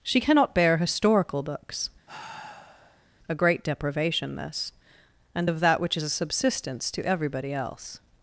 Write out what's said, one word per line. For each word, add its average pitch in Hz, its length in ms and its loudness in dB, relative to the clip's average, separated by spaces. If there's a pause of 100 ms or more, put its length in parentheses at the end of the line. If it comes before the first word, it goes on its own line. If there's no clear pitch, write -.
She - 180 2
cannot 285 360 4
bear 165 240 6
historical 175 640 2
books; - 480 -8 (1400)
a 160 60 -2
great 170 280 2
deprivation 147 720 -2
this, - 360 -8 (640)
and 175 160 0
of 160 120 -2
that 165 200 4
which 175 160 -2
is 156 60 -4
a 151 60 -4
subsistence - 840 -2
to - 120 -6
everybody 139 480 -2
else. - 460 -8 (240)